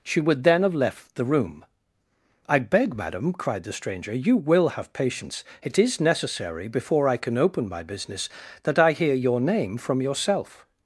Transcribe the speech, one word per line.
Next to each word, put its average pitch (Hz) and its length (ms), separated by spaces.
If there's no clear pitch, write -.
She - 160
would 151 240
then 170 200
have 196 100
left 131 420
the 123 100
room. 113 400
"I 139 100
beg, 185 360
madam," 101 380
cried 104 300
the 101 100
stranger, 98 400
"you 139 220
will 165 340
have - 240
patience; - 500
it - 160
is 226 240
necessary, 101 680
before 139 400
I 127 100
can 120 200
open 143 320
my 85 140
business, 95 440
that 151 160
I 165 120
hear 151 220
your 123 260
name 131 380
from 131 240
yourself." 139 640